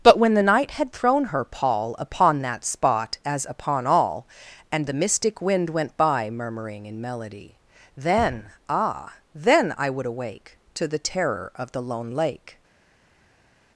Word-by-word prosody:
But 230 Hz, -3 st, +12 dB
when 225 Hz, 0 st, +5 dB
the 205 Hz, -1 st, +5 dB
Night 205 Hz, +8 st, +4 dB
had 300 Hz, -3 st, -3 dB
thrown 270 Hz, +3 st, +3 dB
her -, -, -2 dB
pall 115 Hz, -3 st, -2 dB
Upon 160 Hz, -6 st, +3 dB
that 120 Hz, -4 st, -5 dB
spot, 110 Hz, 0 st, 0 dB
as 145 Hz, -1 st, -2 dB
upon 140 Hz, -4 st, -3 dB
all, 165 Hz, +4 st, +2 dB, 0.4 s
And 155 Hz, -1 st, -1 dB
the 140 Hz, -, -4 dB
mystic 195 Hz, +7 st, +1 dB
wind 185 Hz, -2 st, +1 dB
went 155 Hz, -5 st, -3 dB
by 155 Hz, -9 st, +2 dB
Murmuring 110 Hz, -2 st, -9 dB
in 110 Hz, +1 st, -12 dB
melody, 110 Hz, -7 st, -11 dB, 0.4 s
Then, 135 Hz, -, 0 dB, 0.2 s
ah -, -, -2 dB, 0.2 s
then 255 Hz, -, +5 dB
I 140 Hz, -1 st, -1 dB
would 135 Hz, 0 st, -5 dB
awake 120 Hz, -3 st, -9 dB, 0.2 s
To 165 Hz, -, -2 dB
the 155 Hz, 0 st, -4 dB
terror 185 Hz, +4 st, -2 dB
of 125 Hz, 0 st, -9 dB
the 130 Hz, -, -4 dB
lone 120 Hz, -1 st, -7 dB
lake. 155 Hz, +4 st, -4 dB
140 Hz, 155 wpm, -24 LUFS, 115-180 Hz, 0.4 s, But